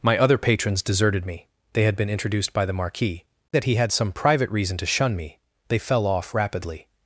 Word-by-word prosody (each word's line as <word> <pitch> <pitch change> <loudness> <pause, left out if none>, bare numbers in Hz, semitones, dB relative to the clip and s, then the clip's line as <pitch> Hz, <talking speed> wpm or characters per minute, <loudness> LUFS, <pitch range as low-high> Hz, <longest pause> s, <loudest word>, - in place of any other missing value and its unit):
My 115 -1 +4
other 135 +1 +6
patrons 105 -4 +1
deserted 100 -1 +1
me: 85 -1 -10 0.3
they 110 - +3
had 110 -1 +3
been 105 0 -2
introduced 105 -1 -2
by 100 -2 +1
the 95 - -4
Marquis; 90 0 -4 0.3
that - - +2
he 125 -2 +2
had 115 -2 +1
some 110 -2 +2
private 140 +5 +2
reason 95 -4 -2
to 95 - -5
shun 130 +5 +2
me, 80 -5 -10 0.3
they 115 - +1
fell 115 -1 0
off 95 -1 -2
rapidly. 90 -7 -4
105 Hz, 215 wpm, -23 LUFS, 95-115 Hz, 0.3 s, other